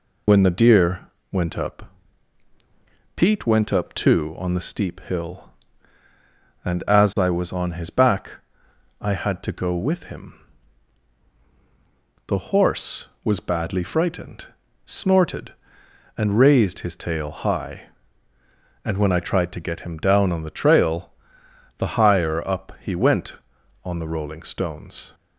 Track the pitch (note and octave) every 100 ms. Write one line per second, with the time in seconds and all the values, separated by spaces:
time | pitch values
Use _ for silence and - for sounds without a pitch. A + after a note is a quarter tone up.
0 | _ _ - G2+ F#2+ F2+ A#2 G#2+ E2+ F2+
1 | - _ _ F#2+ E2+ - D2+ - - -
2 | _ _ _ _ _ _ _ _ _ _
3 | _ - G3 G#3+ - A2 G#2+ F#2+ - -
4 | - F#2+ D2+ E2+ F2+ F2+ - - F#2+ -
5 | - F2+ E2+ F2 - _ _ _ _ _
6 | _ _ _ _ _ _ F#2 F2 - G#2
7 | G#2 - F#2 F2 F2+ F#2 F2+ E2+ E2 -
8 | B2+ G2 - - _ _ _ _ _ _
9 | G#2 F#2+ G#2 F2+ - F2 F2+ F2+ G#2+ F3
10 | - D2+ - - _ _ _ _ _ _
11 | _ _ _ _ _ _ _ _ _ _
12 | _ _ - G2 - G3 D#3 - - -
13 | - _ A2 G2+ - E2+ E2 F#2 F2 D#3
14 | F3 - - - - _ _ _ - -
15 | F#3+ F#3+ F3+ - - - _ _ _ _
16 | _ - G#2+ G#2 C#3 C#3 G2 - F2+ -
17 | - D#2+ D2+ - G#2+ E2+ C#2 C#2+ - _
18 | _ _ _ _ _ _ _ _ A2+ G2
19 | G2+ F2+ - F#2+ F2 - E2 E2 F2 D#2+
20 | G2 G2+ G2 E2+ D#2 - D3 D#3 E2 E2
21 | - _ _ _ _ _ _ _ F#2+ -
22 | G#2+ G2 E2 D#2+ - F#2 - - - F2
23 | B2+ G#2+ - - _ _ _ _ F#2 F2
24 | D#2+ D#2+ D2+ D2+ - - F2 D2+ - -
25 | - _ _